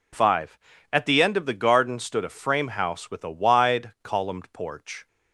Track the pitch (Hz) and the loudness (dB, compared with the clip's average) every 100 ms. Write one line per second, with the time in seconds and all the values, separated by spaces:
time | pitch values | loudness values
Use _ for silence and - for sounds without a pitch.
0 | _ - 107 87 78 _ _ _ _ 147 | _ 2 2 2 -4 _ _ _ _ -2
1 | 147 139 180 196 139 104 117 123 123 120 | 2 2 4 0 -4 0 4 4 2 -6
2 | - 117 90 - 135 139 139 104 90 82 | -6 -4 -6 -6 -2 -2 -2 -4 -4 -4
3 | - 92 85 82 107 120 123 123 - _ | -10 -10 -10 0 4 6 4 0 -4 _
4 | - 101 95 92 - - 85 73 - - | -6 -4 -4 -8 -12 -10 -10 -10 -16 -18
5 | - _ _ | -18 _ _